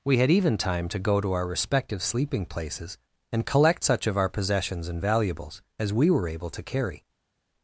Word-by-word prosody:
We 140 Hz, -2 st, +3 dB
had 130 Hz, +4 st, +4 dB
even 170 Hz, -, +4 dB
time 90 Hz, -2 st, -2 dB
to 100 Hz, -, -4 dB
go 100 Hz, +1 st, +2 dB
to 100 Hz, -2 st, -1 dB
our 90 Hz, 0 st, -1 dB
respective 105 Hz, +3 st, -1 dB
sleeping 120 Hz, -, -1 dB
places 85 Hz, +2 st, -7 dB, 0.3 s
and 115 Hz, 0 st, -1 dB
collect 155 Hz, +5 st, +4 dB
such 125 Hz, -4 st, +2 dB
of 100 Hz, -2 st, -1 dB
our 95 Hz, -1 st, +2 dB
possessions 95 Hz, -3 st, -2 dB
and 85 Hz, -1 st, -6 dB
valuables 105 Hz, -2 st, -1 dB, 0.2 s
as 105 Hz, -2 st, -2 dB
we 135 Hz, -, +4 dB
were 100 Hz, -, +2 dB
able 80 Hz, +1 st, -7 dB
to -, -, -9 dB
carry. -, -, -4 dB
100 Hz, 195 wpm, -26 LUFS, 90-125 Hz, 0.3 s, had